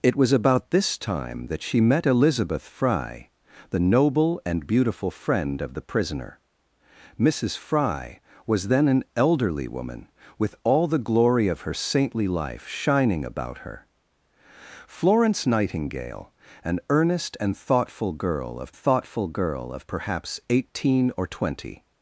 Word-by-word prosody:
It 125 - +5
was 135 -1 +4
about 130 0 +3
this 190 +3 +3
time 65 - -6
that - - -6
she - - 0
met 135 +8 +4
Elizabeth 130 -2 +3
Fry, - - -3 0.4
the 95 - -1
noble 145 - +3
and 85 -3 -3
beautiful 115 - +1
friend 70 -1 -2
of - - -7
the - - -6
prisoner. - - -4 0.8
Missus - - +2
Fry 110 - -2 0.3
was 105 -3 0
then 140 +4 +5
an 130 -1 +3
elderly 120 - +2
woman, 60 -1 -10 0.3
with 110 -1 -1
all 170 +3 +4
the 160 0 +1
glory 115 -2 +3
of 85 - -3
her - - -5
saintly 120 -7 0
life 85 -5 -5
shining 125 - +1
about - - -8
her; - - -14 1.0
Florence 215 +3 +3
Nightingale 80 - -2 0.3
an 85 +1 -2
earnest 165 +4 +2
and 100 -2 -1
thoughtful 120 -6 -1
girl 75 -8 -4
of 65 - -12
thoughtful 125 -6 0
girl 75 -8 -4
of 70 - -12
perhaps - - -5
eighteen 130 +1 +2
or 95 0 -3
twenty. - - -7
115 Hz, 140 wpm, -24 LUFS, -, 1.0 s, It